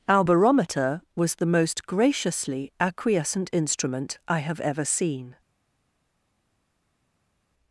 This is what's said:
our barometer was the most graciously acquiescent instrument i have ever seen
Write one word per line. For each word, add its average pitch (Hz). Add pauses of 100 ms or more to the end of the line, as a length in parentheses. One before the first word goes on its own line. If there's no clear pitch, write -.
our 196
barometer 175 (120)
was 170
the 180
most 165
graciously 180
acquiescent 185
instrument 139 (100)
i 165
have 160
ever 143
seen 131 (2250)